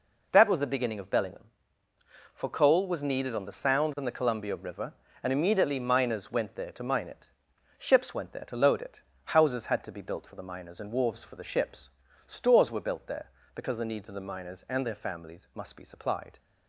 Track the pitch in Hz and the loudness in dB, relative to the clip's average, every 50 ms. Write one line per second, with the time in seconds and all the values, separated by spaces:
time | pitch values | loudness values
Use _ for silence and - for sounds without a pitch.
0 | _ _ _ _ _ _ - 190 220 202 190 139 139 123 131 123 127 113 110 104 | _ _ _ _ _ _ 8 8 8 8 6 0 0 -2 -2 -2 -2 -2 -4 -6
1 | 95 98 - 113 98 92 - - - - _ _ _ _ _ _ _ _ _ _ | -4 0 0 0 0 0 -8 -14 -20 -20 _ _ _ _ _ _ _ _ _ _
2 | _ _ - - - - _ - - 127 - - 156 143 156 180 196 180 180 147 | _ _ -20 -20 -20 -20 _ -6 -6 -6 2 6 6 8 8 6 4 0 -2 -2
3 | 143 143 135 131 135 131 117 107 98 - - - - 139 131 139 156 156 139 143 | 0 0 0 0 0 -2 -2 -4 -6 -6 -12 -2 0 2 2 2 2 0 -2 -4
4 | 139 123 - - 131 120 113 110 101 104 98 87 92 90 87 98 110 143 - _ | -4 -6 -4 0 0 0 0 0 -2 -4 -4 -4 -6 -8 -6 -6 -8 -8 -8 _
5 | _ _ _ - - 131 135 139 160 190 220 190 175 143 143 131 123 123 127 131 | _ _ _ -6 -2 0 0 2 2 2 2 2 2 2 0 -4 2 2 4 4
6 | 131 120 117 104 - - - 120 110 98 - - 90 87 - - 123 127 135 117 | 4 2 -2 -4 -4 -2 -2 -2 -2 -2 -6 -8 -8 -8 -8 -8 -4 -2 -2 -2
7 | 90 87 - _ - _ _ _ _ _ _ _ _ _ _ _ - - 262 254 | -2 -6 -12 _ -20 _ _ _ _ _ _ _ _ _ _ _ 4 4 4 4
8 | - - - 110 92 90 - - - - 123 120 135 143 120 - - - - - | 4 0 -6 -6 -6 -6 -10 -12 -10 -8 0 4 4 4 4 2 -4 -12 -14 -20
9 | _ _ _ _ _ - - 160 160 143 123 120 - - 127 117 - - 98 104 | _ _ _ _ _ 4 4 6 6 6 2 -4 -2 -2 -2 -2 -2 -8 -12 -10
10 | 92 98 98 85 - - - 98 92 92 90 92 90 87 87 - 104 104 110 127 | -6 -6 -6 -6 -6 -12 -14 -12 -10 -10 -10 -10 -10 -12 -10 -10 -10 -4 -2 0
11 | 127 117 107 - - - - 73 - - - 160 - - - - - - _ _ | 0 0 -2 -6 -14 -16 -14 -14 -12 -4 -2 -2 -2 -2 -6 -20 -20 -20 _ _
12 | _ _ _ _ _ - - - - 247 247 220 156 104 113 107 92 104 90 80 | _ _ _ _ _ -16 -16 -2 4 6 6 6 6 4 0 -4 -2 -2 -4 -4
13 | - - 82 73 - - _ _ _ _ _ - - - 123 110 117 113 110 107 | -4 -8 -8 -8 -8 -12 _ _ _ _ _ -8 -6 -4 -4 -4 -4 -4 -4 -6
14 | 101 - 101 101 95 98 95 92 90 90 92 - - - 127 131 135 120 104 - | -8 -8 -10 -8 -8 -8 -8 -8 -8 -10 -12 -12 -10 -6 -4 -4 -2 -4 -6 -6
15 | - 101 90 82 85 80 82 87 - _ _ 107 92 - - - - - - - | -6 -6 -6 -6 -10 -14 -16 -16 -20 _ _ -12 -12 -12 -14 -16 -18 -18 -18 -6
16 | - 131 107 85 - - - _ _ _ _ _ _ | -4 -4 -4 -4 -6 -14 -20 _ _ _ _ _ _